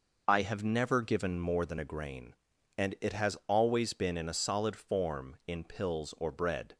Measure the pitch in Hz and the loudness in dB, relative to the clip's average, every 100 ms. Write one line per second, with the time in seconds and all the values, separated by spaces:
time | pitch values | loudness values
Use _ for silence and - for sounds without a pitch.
0 | _ _ - 101 98 104 110 113 123 127 | _ _ 4 4 4 0 0 0 2 2
1 | 113 104 95 87 87 87 85 80 73 76 | 2 0 0 -2 0 0 0 -4 -6 -6
2 | 73 65 60 - _ _ _ - 98 - | -6 -10 -14 -20 _ _ _ -2 -2 0
3 | 107 101 104 82 - 104 117 120 117 - | -4 0 0 0 2 4 4 4 0 0
4 | 92 85 82 82 - 101 110 101 - 101 | 0 0 -2 -4 -2 0 0 -4 -2 0
5 | 85 71 65 73 - 85 80 - 95 80 | 0 -2 -8 -12 -6 -6 -6 -4 -2 -2
6 | 76 - 82 69 87 71 57 | -4 -4 -4 0 0 0 -6